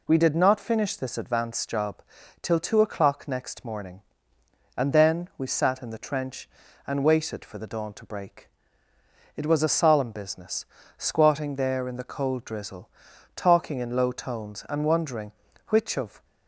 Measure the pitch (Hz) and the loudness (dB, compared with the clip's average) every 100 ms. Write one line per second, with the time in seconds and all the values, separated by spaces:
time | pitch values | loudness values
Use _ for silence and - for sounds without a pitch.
0 | - 160 160 156 185 214 - 226 208 - | 4 4 4 4 4 4 0 0 0 -4
1 | 131 - 92 117 117 - - 113 104 - | -6 -6 -2 -2 -2 -8 -4 -4 -4 -6
2 | _ - - _ - 165 - 214 214 - | _ -20 -20 _ 0 0 2 2 2 4
3 | 151 143 - 127 - - 120 107 95 92 | 2 2 -6 -6 -6 -12 -8 -8 -8 -12
4 | _ _ _ _ _ _ _ - 139 151 | _ _ _ _ _ _ _ -2 2 6
5 | 156 165 175 - 131 - 135 127 120 110 | 6 4 -6 -8 -6 0 0 0 -8 -10
6 | - 135 131 - - _ - _ - 139 | -6 -4 -4 -10 -18 _ -20 _ -4 0
7 | 143 160 - 104 - 101 104 110 107 101 | 4 2 0 -10 -10 -12 -8 -6 -8 -10
8 | 113 104 98 - _ _ _ _ _ _ | -10 -10 -10 -16 _ _ _ _ _ _
9 | _ _ _ - 151 156 151 - 160 151 | _ _ _ -6 0 2 2 4 6 6
10 | 120 107 98 - 87 - - _ - _ | 2 -6 -10 -12 -10 -10 -10 _ -20 _
11 | - - 151 147 147 139 131 131 127 123 | -4 4 4 4 -4 -2 -2 -2 -4 -6
12 | - - 135 127 - 107 101 92 - _ | -10 -4 -2 -2 -6 -8 -8 -12 -14 _
13 | - - _ - 185 170 - 135 120 123 | -20 -20 _ 0 4 4 2 -6 -2 0
14 | 127 - - 117 107 104 - 147 151 165 | 0 -2 -6 -6 -8 -12 -6 -2 2 0
15 | 156 120 104 _ _ _ _ 220 220 - | 0 -6 -8 _ _ _ _ 0 0 -6
16 | 110 - _ _ | -6 -10 _ _